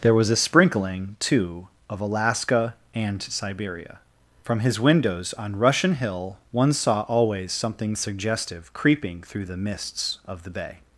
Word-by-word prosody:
There 115 Hz, -1 st, +6 dB
was 110 Hz, 0 st, +4 dB
a -, -, +4 dB
sprinkling, 105 Hz, -, +4 dB
too, 85 Hz, 0 st, 0 dB, 0.2 s
of 105 Hz, -1 st, -9 dB
Alaska 115 Hz, +3 st, +1 dB, 0.2 s
and 105 Hz, -4 st, -3 dB
Siberia. 100 Hz, -7 st, -6 dB, 0.4 s
From 115 Hz, +6 st, -1 dB
his 120 Hz, -2 st, +1 dB
windows 120 Hz, -, +3 dB
on 105 Hz, -3 st, -7 dB
Russian 135 Hz, +10 st, +4 dB
Hill 95 Hz, -, -5 dB
one 130 Hz, +5 st, +4 dB
saw 110 Hz, -7 st, +2 dB
always 105 Hz, -5 st, 0 dB
something 110 Hz, -2 st, -3 dB
suggestive 100 Hz, -4 st, -4 dB
creeping 135 Hz, -, +1 dB
through 100 Hz, -2 st, -7 dB
the 90 Hz, +1 st, -8 dB
mists 100 Hz, -2 st, -3 dB
of 90 Hz, -2 st, -11 dB
the 95 Hz, -, -14 dB
bay. 90 Hz, 0 st, -9 dB
105 Hz, 150 wpm, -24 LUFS, 95-115 Hz, 0.4 s, There